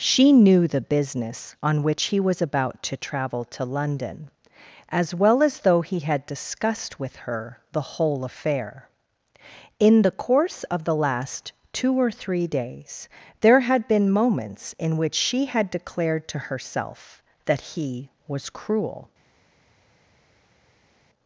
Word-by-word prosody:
She 270 +2 +7
knew 190 -9 +8
the 140 -3 -1
business 130 -4 -3
on 150 -1 +1
which 155 +6 0
he 200 - +3
was 185 -2 0
about 135 -5 -2
to 135 - -5
travel 130 -4 -5
to 130 +2 -7
London, 145 +1 -5 0.6
as 175 0 -1
well 220 +9 +5
as 300 -3 +2
though 175 -3 +5
he 175 +1 -4
had 145 -2 -2
discussed 220 +7 -5
with 135 -1 -7
her 115 -1 -7
the 155 -3 -5
whole 150 -5 0
affair. 130 -3 -5 0.9
In 220 +1 +8
the 190 - +4
course 280 - 0
of 175 -3 -4
the 165 - +1
last 135 -4 -3 0.2
two 260 0 0
or 245 -2 +3
three 180 -4 -3
days 120 - -7 0.3
there 245 +5 +8
had 255 -1 +1
been 205 -3 +4
moments 195 - -1
in 160 -1 -1
which 160 -1 -1
she 260 +3 +1
had 220 -7 -1
declared 165 -2 -3
to 150 - -6
herself 130 - -8 0.2
that - - -1
he 135 -4 -7 0.2
was 140 -1 -7
cruel. 215 0 -4
160 Hz, 140 wpm, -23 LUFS, 135-210 Hz, 0.9 s, knew